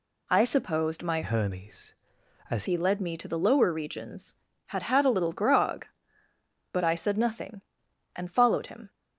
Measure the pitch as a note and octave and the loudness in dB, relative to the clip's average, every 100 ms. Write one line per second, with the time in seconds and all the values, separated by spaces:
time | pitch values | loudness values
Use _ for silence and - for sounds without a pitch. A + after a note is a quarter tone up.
0 | _ _ _ F#3 B3 C#4+ - D#3+ D#3+ D#3+ | _ _ _ 2 4 2 0 -2 0 -2
1 | F3 D#3+ F#2+ A2+ G2+ F#2 F#2+ - - _ | -2 -4 0 0 0 -4 -12 -16 -16 _
2 | _ _ _ _ - A2 - E3+ F3+ G3 | _ _ _ _ -6 -4 0 0 0 0
3 | F3+ E3 F3 E3+ F#3 C#4+ G3+ D#3+ D3+ - | -2 -6 -6 0 2 4 2 0 -6 -8
4 | A#2 - - - _ _ _ G3 F#3+ C4 | -10 -10 -10 -12 _ _ _ -6 0 2
5 | C#4+ G3+ E3+ - G#3+ B3+ E3 - - _ | 4 2 0 0 2 4 2 -4 -12 _
6 | _ _ _ _ _ _ _ F3+ E3+ E3 | _ _ _ _ _ _ _ -2 0 0
7 | G#3+ G3+ A#3 A3 - G3 _ _ _ _ | 0 0 -2 -2 -12 -12 _ _ _ _
8 | _ - F3+ - A#3+ E3+ - - - _ | _ -10 -2 4 4 4 -2 -14 -16 _
9 | _ | _